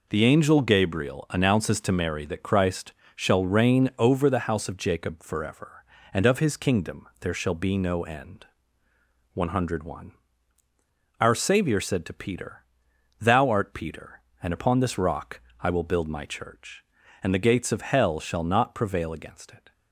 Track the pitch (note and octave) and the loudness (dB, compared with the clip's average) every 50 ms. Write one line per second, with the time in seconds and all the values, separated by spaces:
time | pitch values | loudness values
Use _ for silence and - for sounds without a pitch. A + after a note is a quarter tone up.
0 | _ _ - G#2 A2 A#2+ C#3 D#3+ D3+ D3 D#3+ D3 B2 G#2 G#2+ F#2+ F#2+ E2+ D#2+ D#2+ | _ _ 0 4 4 6 6 4 4 4 4 4 4 4 4 4 4 2 -2 -6
1 | C#2+ C#2 C2 C#2 - _ - F#2 F#2 F#2+ G2+ A2 G#2+ - G#2+ - - - G2 F2 | -8 -8 -10 -12 -12 _ -2 2 4 4 4 2 2 0 -2 -2 0 -2 -2 0
2 | E2+ D#2+ D2+ D2+ D2+ D2 F2 - - - A2 G2+ F#2+ F#2+ F2+ - - - _ _ | -2 -2 -4 -6 -8 -10 -10 -12 -4 0 2 2 2 2 0 -4 -14 -18 _ _
3 | _ _ _ - - - G#2+ F#2 F#2 F2+ G2 G#2+ A2+ B2 B2+ C3 C3 B2+ _ - | _ _ _ -8 0 0 2 2 2 2 2 4 4 4 4 4 2 0 _ 2
4 | A2+ B2 C3+ C3 C#3+ C#3+ C3 A#2+ - - G#2+ G#2+ - - G2 - - G2 E2+ E2 | 2 2 4 4 2 2 2 0 -2 -2 -4 -4 -4 -8 -10 -4 -2 -2 -2 -2
5 | - F#2 E2 - - - - D#2 D#2 D2 - - - - - - _ _ _ - | -4 -10 -10 -10 -12 -10 -8 -8 -8 -8 -12 -14 -20 -20 -20 -20 _ _ _ -20
6 | - - - G2 F#2+ A#2+ C3 - D#3 D3+ - - - D3 B2+ G#2 D#2+ - C#2+ C#2+ | -20 -4 -2 2 4 4 4 4 0 -2 -2 -2 -2 0 0 0 -2 -4 -10 -14
7 | - - _ _ - F2+ E2+ - - F#2+ F2 E2 G2 F#2+ G2 G2 F#2 F2 F2 F2 | -18 -20 _ _ -8 -6 -6 -4 -4 -4 -4 -2 -2 -2 0 0 -2 -2 -2 -4
8 | E2+ - D#2 C#2+ C2+ F2+ F#2+ - - _ _ _ _ _ _ _ _ _ _ _ | -6 -8 -12 -14 -14 -18 -20 -20 -20 _ _ _ _ _ _ _ _ _ _ _
9 | _ _ _ _ _ _ _ F#2+ F2 E2+ F#2 F#2+ F2+ D#2+ E2+ D#2+ D#2 D#2 C#2 C2 | _ _ _ _ _ _ _ -4 -4 -2 0 -2 -2 -2 -4 -6 -8 -12 -14 -14
10 | - - _ _ _ _ _ _ _ _ _ _ _ _ _ _ _ _ _ _ | -16 -20 _ _ _ _ _ _ _ _ _ _ _ _ _ _ _ _ _ _
11 | _ _ _ _ A#2 A2+ A#2 - - - F#3+ G#3+ G#3 D3 G#2 F#2+ - - G2+ F2 | _ _ _ _ 2 2 2 2 2 2 2 2 2 2 0 0 0 -2 -4 -4
12 | D#2+ - - _ - G#2 F2+ - - - - - _ _ _ _ _ _ _ _ | -4 -8 -14 _ -10 -10 -10 -10 -10 -14 -16 -20 _ _ _ _ _ _ _ _
13 | _ _ _ _ A2 A2+ A#2+ C3 C#3 C3 A2 G2+ G2 _ _ - - D2+ - - | _ _ _ _ 4 4 6 6 4 4 2 0 0 _ _ -12 -10 -10 -12 -12
14 | - - - _ _ _ _ _ - F2+ E2+ - - B2+ B2 B2+ B2+ A#2+ - - | -18 -20 -20 _ _ _ _ _ -6 -6 -4 -2 0 0 2 2 0 0 0 0
15 | F#2 F2 D2+ D2 - _ - - _ _ _ _ - F2+ F2 F2 E2 E2 F#2+ F2 | -2 0 -2 -4 -8 _ -18 -20 _ _ _ _ -4 -2 -2 -2 -2 -2 -2 -2
16 | E2 D#2 D#2 D2 C#2+ - - - - - - _ _ - - - _ _ _ _ | -2 -4 -6 -10 -10 -12 -12 -12 -12 -16 -18 _ _ -20 -20 -20 _ _ _ _
17 | _ - - _ - F#2+ F#2 F#2+ F#2 A#2 A#2+ B2 - - A#2+ G2+ - - - C3+ | _ -20 -16 _ -2 0 0 2 4 4 4 4 2 -2 -4 -4 -2 0 2 2
18 | A2+ F2+ D#2 D#2 - - - E2+ E2+ E2+ F#2 A2 B2 - _ - A#2+ G2 F#2 F2 | 2 2 0 -4 -6 -6 -4 -4 -2 2 2 2 0 0 _ -6 -6 -4 -2 -4
19 | E2 D#2+ D#2+ D2+ - - - - - - - _ _ - _ _ _ _ | -4 -4 -8 -10 -14 -18 -18 -20 -20 -20 -20 _ _ -20 _ _ _ _